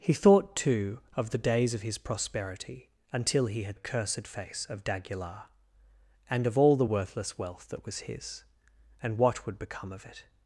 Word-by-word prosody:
He 170 - +4
thought, 200 +4 +8
too, 110 -5 0
of 125 -4 -2
the 130 - -1
days 120 0 +2
of 115 - -7
his 110 -1 -4
prosperity 105 +3 -6 0.2
until 125 +2 +3
he 110 0 -4
had 100 +1 -10
accursed 110 -2 -3
face - - -7
of 100 -2 -10
d'Aguilar, 95 -3 -6 0.8
and 125 0 0
of 120 +2 +1
all 145 0 +9
the 130 - +4
worthless 100 -3 -2
wealth 90 0 -9
that - - -10
was - - -6
his, - - -10 0.6
and 110 -3 -3
what 125 -1 +3
would 110 -4 -7
become 100 -3 -10
of 95 - -15
it. - - -17
115 Hz, 180 wpm, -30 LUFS, 100-125 Hz, 0.8 s, all